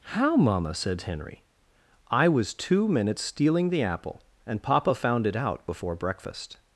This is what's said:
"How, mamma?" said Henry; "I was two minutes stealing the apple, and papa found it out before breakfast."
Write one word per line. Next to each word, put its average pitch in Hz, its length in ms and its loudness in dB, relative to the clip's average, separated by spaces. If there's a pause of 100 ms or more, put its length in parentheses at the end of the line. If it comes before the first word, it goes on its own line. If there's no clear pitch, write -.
"How, 285 340 0
mamma?" 95 380 4
said 90 280 -4
Henry; - 420 -8 (640)
"I 135 180 4
was 131 260 2
two 202 340 0
minutes 107 340 0
stealing 165 480 0
the 170 140 0
apple, - 380 -4 (240)
and 110 180 -6
papa 139 320 2
found 120 300 0
it 101 100 0
out 113 300 -4
before 87 300 -6
breakfast." - 640 -8 (180)